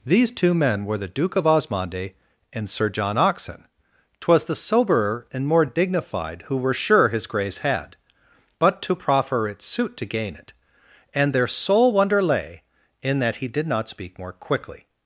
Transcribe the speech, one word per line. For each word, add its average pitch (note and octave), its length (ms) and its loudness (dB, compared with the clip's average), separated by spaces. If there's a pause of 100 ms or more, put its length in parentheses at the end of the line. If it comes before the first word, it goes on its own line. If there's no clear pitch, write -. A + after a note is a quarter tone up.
These A3 260 4
two F3 220 2
men A#2+ 320 2
were G#2+ 120 -2
the G2 100 -4
Duke D3+ 280 -4
of F3 100 0
Osmonde G2 680 0 (380)
and G#2+ 180 -6
Sir G#2+ 200 0
John G#2 280 -2
Oxon. - 480 -2 (540)
'Twas E3 260 2
the A#2+ 100 -4
soberer A#2+ 760 0
and C3+ 160 -4
more D#3+ 180 4
dignified B2+ 840 -4
who C3+ 80 -2
were C3 180 0
sure F3 340 2
his G#2+ 180 -2
Grace G2 320 -4
had C3 380 -4 (640)
but F#3 220 2
to - 120 -2
proffer C3+ 540 0
its G2+ 160 -10
suit - 320 -4
to A2+ 100 -8
gain G#2 300 -6
it, - 160 -20 (600)
and C#3+ 220 0
their B2 140 2
sole A3+ 460 2
wonder G3 280 2
lay F#2 420 -2 (380)
in C#3 200 0
that A#2 160 0
he C3 100 -8
did C#3+ 200 -4
not A2 220 -2
speak - 320 -12
more F2+ 140 -10
quickly. - 540 -6 (180)